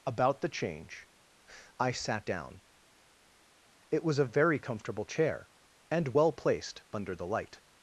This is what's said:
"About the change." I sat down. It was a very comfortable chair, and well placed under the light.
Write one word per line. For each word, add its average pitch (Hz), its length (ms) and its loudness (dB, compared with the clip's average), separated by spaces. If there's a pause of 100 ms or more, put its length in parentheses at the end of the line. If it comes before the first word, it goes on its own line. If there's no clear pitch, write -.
"About 127 380 2
the 170 80 -2
change." - 580 -6 (720)
I 127 120 2
sat 113 360 -4
down. 87 380 -6 (1300)
It 156 160 0
was 151 120 2
a 143 60 4
very 147 340 4
comfortable 107 460 -6
chair, 135 460 -2 (400)
and 151 260 0
well 151 180 6
placed - 520 -2 (100)
under 98 220 -6
the 87 100 -8
light. 98 360 -6 (220)